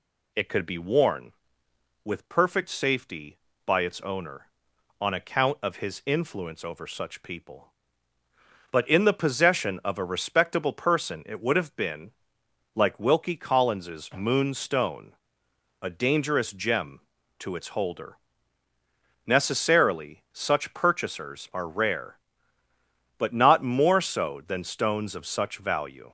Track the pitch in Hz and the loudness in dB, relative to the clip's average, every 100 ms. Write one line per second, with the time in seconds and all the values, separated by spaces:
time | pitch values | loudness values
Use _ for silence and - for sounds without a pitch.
0 | _ _ _ - 98 104 82 85 87 131 | _ _ _ -4 0 -2 -2 -8 2 4
1 | 123 71 60 _ _ _ _ _ _ _ | 4 2 -10 _ _ _ _ _ _ _
2 | 107 104 _ - 180 190 180 - 135 127 | -6 -6 _ 2 2 0 -6 -4 -2 -2
3 | - 85 73 _ _ _ - 92 90 - | -4 -14 -14 _ _ _ 0 2 2 -4
4 | 95 95 80 69 - _ _ _ _ _ | -8 -8 -8 -14 -20 _ _ _ _ _
5 | 101 90 - 135 131 143 101 - 101 - | -2 -2 -2 2 2 2 -6 -4 -8 -6
6 | - 151 165 101 85 80 85 82 80 - | -2 -2 -2 -8 -8 -8 -10 -10 -12 -8
7 | 85 - - 85 - 69 - _ _ _ | -10 -10 -12 -12 -12 -20 -20 _ _ _
8 | _ _ _ _ _ _ _ 127 120 160 | _ _ _ _ _ _ _ 2 6 6
9 | 208 202 156 123 170 180 104 92 101 95 | 6 4 0 4 4 4 -4 -4 -4 -4
10 | 90 90 - 170 170 175 147 - 175 165 | -4 -4 2 2 2 0 -2 0 2 2
11 | - 80 - 107 113 156 160 - 92 76 | -2 -10 -10 -6 0 0 -2 -4 -4 -4
12 | 92 _ _ _ _ _ _ 110 101 - | -14 _ _ _ _ _ _ 0 0 2
13 | 110 156 - 170 - 131 123 101 85 80 | 2 2 2 -8 2 4 4 0 -6 -12
14 | - 95 107 135 139 131 - 135 101 65 | -12 -4 0 0 0 -4 -2 0 0 -4
15 | 52 _ _ _ _ _ _ _ 95 87 | -16 _ _ _ _ _ _ _ -10 -2
16 | 127 151 139 147 113 98 104 113 73 71 | 0 0 0 -2 -2 -4 -2 -2 -2 -14
17 | _ _ _ _ 101 85 - - 92 85 | _ _ _ _ -8 -8 -6 -4 -4 -6
18 | 76 - _ _ _ _ _ _ _ _ | -14 -18 _ _ _ _ _ _ _ _
19 | _ _ - 131 - 139 - 165 123 82 | _ _ 2 2 4 -2 4 4 4 0
20 | 73 78 _ - - 143 - - 175 170 | -8 -16 _ -10 0 0 0 0 0 0
21 | 101 - 73 71 - 92 85 85 110 82 | -6 -8 -12 -14 -10 -8 -6 0 0 0
22 | 55 - _ _ _ _ _ _ _ _ | -8 -20 _ _ _ _ _ _ _ _
23 | _ _ 131 120 131 160 127 127 156 190 | _ _ -2 6 6 6 4 2 4 4
24 | - - 80 71 78 92 87 - 110 107 | 2 -2 -4 -6 -6 -6 -6 -2 0 0
25 | 104 90 - - 101 - 98 82 71 67 | -4 -8 -6 -4 -4 -4 -2 -2 -4 -12
26 | 52 | -20